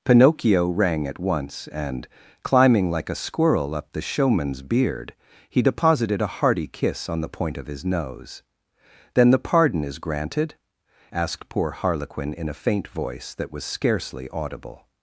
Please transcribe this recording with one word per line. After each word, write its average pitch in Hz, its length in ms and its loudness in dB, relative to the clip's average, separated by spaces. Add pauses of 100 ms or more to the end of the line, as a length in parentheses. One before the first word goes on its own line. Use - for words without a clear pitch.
Pinocchio 120 640 6
rang 87 380 0
at 67 140 -8
once 80 480 -4
and, 67 400 -6 (340)
climbing 123 480 4
like 82 180 -2
a 87 80 -4
squirrel 85 600 0
up - 180 -8
the 80 80 -4
showman's 78 640 0
beard, 69 500 -2 (340)
he - 140 0
deposited 117 640 2
a - 180 -6
hearty 92 240 2
kiss - 420 -4
on 82 140 -2
the 78 80 -6
point 80 280 -6
of 67 100 -10
his 73 180 -10
nose. 67 560 -6 (720)
"Then 123 160 8
the 131 100 6
pardon 135 440 2
is 71 160 -8
granted?" 78 560 -4 (560)
asked - 380 -6
poor 82 220 -2
Harlequin 76 640 -4
in 80 140 -6
a 76 160 -8
faint 104 240 -2
voice 65 460 -8
that 76 180 -8
was 73 140 -10
scarcely 98 640 -4
audible. 62 580 -10 (160)